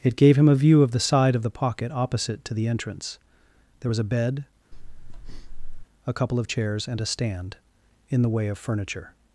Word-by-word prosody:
It 130 -4 +1
gave 140 +2 +8
him 150 +2 +7
a 145 - +7
view 150 +2 +7
of 135 -4 +4
the 125 - -1
side 130 -2 +3
of 120 - -2
the 120 - -3
pocket 120 -1 -4
opposite 125 -3 -4
to - - -8
the 110 0 -3
entrance. 115 -2 -6 0.6
There 120 - -3
was 115 0 -2
a 115 - -1
bed, 125 +5 -3 1.6
a 125 - -4
couple 125 -1 -2
of 115 -2 -4
chairs, 105 -3 -4
and 115 -3 -6
a 110 - -4
stand, 100 -4 -5 0.5
in 125 -2 +1
the 120 - +2
way 110 -2 -2
of 100 - -6
furniture. 105 -3 -7
120 Hz, 200 wpm, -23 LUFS, 110-130 Hz, 1.6 s, gave